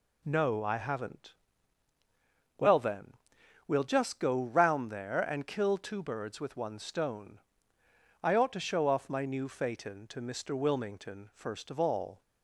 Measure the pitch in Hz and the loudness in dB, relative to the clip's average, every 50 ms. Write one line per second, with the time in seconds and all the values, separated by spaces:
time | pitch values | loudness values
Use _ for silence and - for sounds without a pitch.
0 | _ _ _ _ _ 151 143 160 156 131 110 107 107 104 107 113 101 131 143 127 | _ _ _ _ _ 0 2 2 4 2 2 0 0 0 -2 -2 -2 -4 -4 -4
1 | 123 - - - - - - _ _ _ _ _ _ _ _ _ _ _ _ _ | -4 -8 -10 -14 -20 -20 -20 _ _ _ _ _ _ _ _ _ _ _ _ _
2 | _ _ _ _ _ _ _ _ _ _ _ - - 202 190 147 117 110 101 98 | _ _ _ _ _ _ _ _ _ _ _ 4 6 6 6 6 6 0 -2 -2
3 | - - - - _ _ _ _ - - - - _ - 151 139 139 131 269 269 | -10 -18 -20 -20 _ _ _ _ -20 -20 -20 -20 _ 0 0 0 2 4 2 2
4 | 240 - - _ - 139 127 127 127 120 113 165 170 165 156 139 123 110 107 101 | 2 0 -4 _ 0 2 2 2 0 2 4 6 6 6 4 2 -2 -4 -6 -6
5 | 98 98 117 160 - - 147 143 139 - - 214 208 196 196 190 - - 214 202 | -6 -2 -2 -2 0 0 -4 -6 -6 -6 -2 0 2 2 2 0 -2 -8 -8 -6
6 | 165 147 120 110 104 107 101 - 151 135 - 131 117 107 107 104 - - - 170 | -4 -4 -6 -4 -6 -8 -8 -8 -8 -8 -6 -6 -6 -6 -6 -10 -12 -6 -4 -2
7 | 160 139 113 104 101 95 - - _ _ _ _ _ _ _ _ _ _ _ _ | -2 -2 -4 -6 -10 -16 -20 -20 _ _ _ _ _ _ _ _ _ _ _ _
8 | _ _ _ _ - 160 185 226 254 254 - 185 - - - 175 151 143 139 131 | _ _ _ _ 0 2 4 4 4 2 0 -6 -4 0 2 4 4 4 4 2
9 | - - 135 135 139 135 135 131 135 131 - - 143 123 117 - - 107 98 98 | 2 -2 -2 -2 0 0 -2 -2 -4 -4 -2 -2 -2 -2 -2 -4 -8 -10 -10 -10
10 | 107 - - 135 120 123 127 - - - 143 131 139 147 143 131 117 101 101 98 | -14 -12 -10 -8 -6 -6 -6 -6 -4 -4 -2 2 2 2 2 2 -2 -6 -8 -10
11 | - - 98 98 101 104 _ - - 123 107 - - - 135 139 165 160 120 98 | -12 -12 -12 -12 -14 -18 _ -10 -6 -6 -6 -6 -8 -10 -2 0 0 0 0 -2
12 | 90 98 101 _ _ _ _ _ | -4 -6 -10 _ _ _ _ _